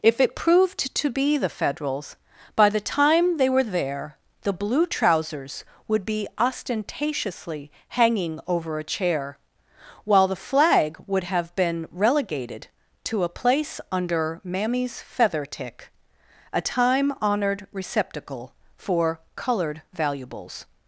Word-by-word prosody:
If 225 +2 +6
it 265 - +4
proved 350 -5 +3
to 290 - +2
be 280 +4 +2
the 185 -10 0
Federals, 140 -1 -3 0.4
by 210 -1 +8
the 210 0 -1
time 325 - +4
they 265 -2 +4
were 260 0 +4
there 150 - -4 0.3
the 200 - 0
blue 230 - +1
trousers 160 - 0 0.2
would 215 -2 +1
be 215 +1 -3
ostentatiously 220 - -3 0.2
hanging 210 -10 +2
over 165 -3 -2
a - - -5
chair, 155 -5 -2 0.7
while 195 -2 +6
the 190 -1 -5
flag 270 - +4
would 195 -3 -1
have 175 -1 -2
been 170 -3 0
relegated 195 - 0 0.4
to 215 -5 -1
a 175 - 0
place 255 - 0
under 170 -3 -1
Mammy's 225 +7 -2
feather 180 - +1
tick, 140 - -10 0.6
a - - 0
time 260 +3 +2
honored 205 -1 0
receptacle 150 - -5 0.2
for" 165 -3 0 0.2
colored" 165 -10 -2
valuables. 140 -5 -5
195 Hz, 125 wpm, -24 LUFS, 160-245 Hz, 0.7 s, by